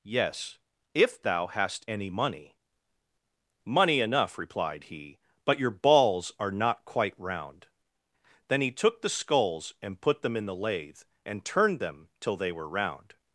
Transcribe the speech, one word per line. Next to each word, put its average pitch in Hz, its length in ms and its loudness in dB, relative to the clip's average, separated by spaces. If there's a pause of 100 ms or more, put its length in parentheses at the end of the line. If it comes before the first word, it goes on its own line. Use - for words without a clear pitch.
"Yes, 104 540 -2 (360)
if 220 280 4
thou 87 260 0
hast - 400 -2
any 104 220 -6
money." 92 480 -4 (1080)
"Money 151 360 4
enough," 113 380 0
replied 80 460 -6
he, 73 340 -16 (260)
"but 143 140 2
your 123 120 0
balls 107 680 4
are 101 120 -2
not 110 340 0
quite 107 340 0
round." 85 480 -8 (800)
Then 139 140 2
he 131 100 0
took 220 300 0
the 202 80 -4
skulls 101 720 0
and 98 180 -10
put 147 220 0
them 117 120 -2
in 107 120 -4
the 95 80 -6
lathe 90 480 -6 (220)
and 104 200 -8
turned 190 360 0
them 80 300 -8 (100)
till 104 180 -4
they 92 140 -2
were 80 180 -10
round. 92 460 -6 (180)